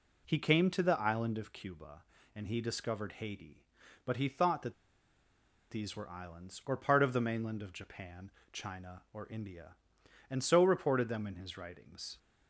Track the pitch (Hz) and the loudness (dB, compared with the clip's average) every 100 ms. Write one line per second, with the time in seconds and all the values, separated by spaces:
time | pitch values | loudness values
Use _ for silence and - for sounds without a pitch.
0 | _ _ - 151 - 156 185 185 175 160 | _ _ -2 -2 4 6 6 4 2 4
1 | 107 113 113 110 101 - 98 82 76 73 | 2 2 0 -2 -6 -12 -12 -12 -16 -18
2 | _ _ _ 107 98 117 113 - - 107 | _ _ _ -10 -4 -2 -2 -4 -4 -2
3 | 104 - 110 98 78 - _ _ - - | -4 -6 -8 -8 -14 -20 _ _ -20 -12
4 | - 123 139 - 175 156 123 - _ _ | -4 -2 -2 2 2 2 -4 -10 _ _
5 | _ _ _ _ _ _ _ 113 104 107 | _ _ _ _ _ _ _ -6 -6 -8
6 | 98 87 90 85 92 - - 131 - 143 | -10 -10 -12 -12 -14 -12 -4 -2 6 6
7 | 139 123 117 113 110 110 101 90 98 - | 6 4 2 0 -2 -6 -8 -12 -14 -12
8 | 90 87 98 _ _ - 101 92 90 90 | -12 -12 -16 _ _ -10 -8 -10 -12 -14
9 | _ 107 101 110 101 85 78 - _ _ | _ -12 -8 -8 -8 -10 -16 -20 _ _
10 | - - _ 131 - 170 185 180 151 131 | -20 -20 _ -4 6 8 8 6 4 2
11 | 117 113 104 87 92 87 87 90 - 85 | 2 -2 -6 -8 -12 -12 -12 -14 -20 -16
12 | - - _ _ | -14 -14 _ _